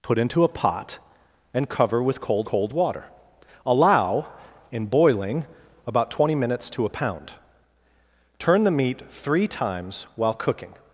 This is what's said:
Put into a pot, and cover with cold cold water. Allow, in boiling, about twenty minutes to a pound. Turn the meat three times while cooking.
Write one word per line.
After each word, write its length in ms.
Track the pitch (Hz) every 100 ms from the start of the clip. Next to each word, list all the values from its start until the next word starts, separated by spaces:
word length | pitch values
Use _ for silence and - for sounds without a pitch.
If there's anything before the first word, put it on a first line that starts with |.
Put 160 | - 113
into 260 | 120 170
a 60 | 170
pot, 500 | - 104 87 - - _ _ _ _ _
and 160 | 127 139
cover 320 | - 117 117
with 200 | 127 131
cold 280 | - 104
cold 300 | 110 104 107
water. 360 | 143 175 - - - _ _ _ -
Allow, 640 | - 127 170 165 92 117 156 - - - _
in 160 | 117 107
boiling, 580 | 131 165 107 98 147 147 - - _ -
about 220 | 120 113
twenty 260 | - 147
minutes 340 | 151 120 123 -
to 140 | -
a 40 | 110
pound. 440 | - 127 82 - - _ _ _ _ _ _ _ _ _ _
Turn 240 | - 190
the 80 | 208
meat 320 | 151 127 123 -
three 380 | - 143 160 196
times 600 | - 113 90 90 - -
while 180 | - 110
cooking. 420 | 110 - 110 - - _